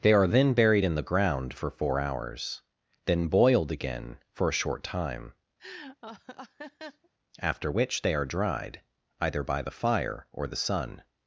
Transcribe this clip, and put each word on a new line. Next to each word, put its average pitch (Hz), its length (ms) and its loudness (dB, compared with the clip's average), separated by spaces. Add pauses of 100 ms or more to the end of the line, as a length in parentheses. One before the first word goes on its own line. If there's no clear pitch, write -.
They 107 120 6
are 98 140 8
then 131 260 4
buried 110 320 6
in 87 120 2
the 76 80 0
ground 73 500 0
for - 160 -4
four 69 300 -2
hours, 60 600 -6 (440)
then 85 220 2
boiled 95 420 4
again 60 480 -6 (140)
for 90 160 0
a 80 120 0
short 65 220 -4
time, 62 520 -6 (2000)
after 78 320 -4
which - 300 -2
they 90 120 0
are 71 120 -2
dried, 67 540 -4 (400)
either 73 220 -2
by 69 200 -4
the - 100 -8
fire 76 600 -4
or 73 140 -6
the 62 100 -8
sun. 64 460 -4 (240)